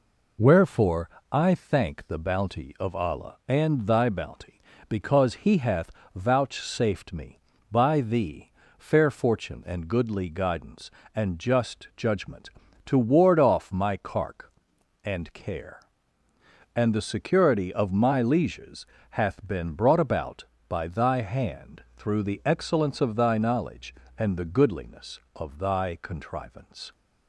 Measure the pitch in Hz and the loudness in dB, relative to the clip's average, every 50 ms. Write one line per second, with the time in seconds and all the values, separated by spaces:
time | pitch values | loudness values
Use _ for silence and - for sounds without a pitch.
0 | _ _ _ _ _ _ _ - 104 131 160 190 190 - - - 107 90 82 82 | _ _ _ _ _ _ _ 4 6 8 8 8 6 4 2 2 2 2 2 0
1 | 82 - - - _ _ - 139 160 190 180 - - _ - 139 113 76 73 - | -4 -8 -14 -20 _ _ -2 2 2 2 2 0 0 _ 0 0 0 0 -4 -10
2 | - - 95 82 80 92 90 95 98 90 - - 65 - - _ 98 95 87 92 | -8 -8 -8 -4 -2 -2 0 0 -2 -2 -4 -8 -12 -12 -10 _ -8 -6 -4 -2
3 | 87 87 78 67 - - - _ _ - 131 147 156 160 151 127 104 98 113 113 | -2 -2 -2 -4 -8 -14 -18 _ _ -2 0 0 2 2 0 0 2 2 2 4
4 | 123 123 98 85 78 - - _ - - _ _ _ _ - - - _ 113 107 | 4 2 0 -4 -8 -8 -12 _ -20 -20 _ _ _ _ -20 -20 -8 _ -6 -6
5 | - - 139 143 135 120 - - - 202 214 170 120 117 95 82 82 - - - | -2 2 4 4 4 2 0 -2 2 2 2 2 2 0 -2 -2 -4 -8 -16 -20
6 | - - _ 95 92 120 127 135 139 - - - - - - - 123 107 95 - | -20 -18 _ -6 -2 0 2 0 0 -2 -6 -12 -10 -10 -4 0 0 0 0 -2
7 | - - 92 80 76 - - _ _ _ _ _ _ _ 101 117 123 143 160 151 | -8 -12 -12 -12 -12 -12 -18 _ _ _ _ _ _ _ 2 2 2 4 2 0
8 | 123 107 117 120 107 78 69 64 - _ _ _ _ _ _ _ - - - 156 | 0 0 0 -2 -2 -2 -6 -12 -18 _ _ _ _ _ _ _ -4 2 4 4
9 | 156 143 - - - 120 110 - - - - 120 - 87 90 87 82 82 110 120 | 4 4 0 0 0 0 0 0 -4 -12 -14 -14 -8 -8 -6 -6 -4 -2 0 0
10 | 123 110 107 98 92 87 78 92 92 90 85 82 - - 60 - - - _ - | 0 0 -2 -4 -4 -4 -4 -4 -2 -2 -2 -4 -8 -14 -20 -20 -20 -20 _ -20
11 | - - _ 110 107 95 87 82 - 120 131 127 117 - - _ - - _ - | -20 -10 _ -4 -4 -4 -4 -4 -2 0 0 0 0 -2 -12 _ -20 -20 _ -4
12 | - 113 107 95 - - - - - - _ - _ _ _ _ _ - 139 131 | -2 -2 -2 -2 -6 -14 -16 -18 -20 -20 _ -20 _ _ _ _ _ 0 0 2
13 | 120 107 135 165 185 185 180 160 139 117 95 82 - - 95 92 98 104 98 92 | 2 4 4 6 6 6 6 6 6 4 4 2 -2 -4 -4 -2 -2 -2 -4 -6
14 | - - - 104 87 - - - - _ _ _ _ _ _ _ _ _ _ _ | -10 -6 -4 -4 -4 -4 -10 -20 -20 _ _ _ _ _ _ _ _ _ _ _
15 | _ 104 98 87 82 - _ - - - 92 - - - - - _ _ _ _ | _ -6 -6 -6 -6 -10 _ -12 -10 -8 -8 -8 -10 -14 -20 -20 _ _ _ _
16 | _ _ _ _ _ _ _ _ _ _ _ _ _ _ _ 120 120 113 104 107 | _ _ _ _ _ _ _ _ _ _ _ _ _ _ _ 0 2 2 2 0
17 | - - - 101 _ - 180 190 185 151 123 101 92 90 - - 104 95 95 101 | -2 -4 -8 -8 _ 2 4 4 6 6 4 2 0 -2 -2 -2 -2 0 2 2
18 | 117 131 139 131 117 117 147 180 165 104 - - - - - - - _ _ - | 4 4 4 2 2 2 2 2 2 0 -4 -8 -16 -18 -18 -20 -20 _ _ -20
19 | _ _ - - 110 98 - - - 92 101 90 85 85 76 80 107 127 156 170 | _ _ -2 -2 -2 -2 -2 -6 -8 -6 -4 -4 -4 -4 -2 2 4 4 4 4
20 | 160 120 113 85 69 62 - - - _ _ _ _ _ 90 85 82 85 87 110 | 2 0 0 -2 -2 -6 -12 -16 -20 _ _ _ _ _ -6 -6 -4 -4 -2 0
21 | 120 127 131 127 113 90 110 135 131 90 71 65 - - - - - _ _ - | 0 2 0 0 -4 -4 -4 -2 -2 -4 -4 -10 -16 -20 -20 -20 -20 _ _ -8
22 | - 110 104 107 101 101 101 - _ 139 170 - - - 175 160 151 143 - - | -4 -2 -2 0 0 -2 -4 -2 _ -2 -2 -2 -2 -2 0 0 0 -2 0 -2
23 | 151 117 107 117 120 117 113 110 110 117 123 117 87 60 62 - - - - - | -2 -2 0 0 0 2 2 2 0 0 0 -2 -4 -8 -12 -16 -18 -20 -20 -20
24 | - - - - 110 101 92 85 90 80 87 131 143 123 90 71 60 58 60 - | -20 -20 -6 -4 -2 -2 -2 -2 -4 -2 2 2 2 2 2 -6 -10 -14 -18 -20
25 | - - - - _ _ _ - 85 73 71 73 92 98 98 92 95 90 85 - | -18 -18 -18 -20 _ _ _ -10 -10 -10 -8 -6 -2 -2 0 0 -2 -4 -6 -8
26 | - - 95 76 - - - - - - _ - - _ - - - - _ _ | -10 -10 -10 -10 -10 -10 -12 -12 -12 -12 _ -20 -20 _ -20 -20 -20 -20 _ _
27 | _ _ _ _ _ | _ _ _ _ _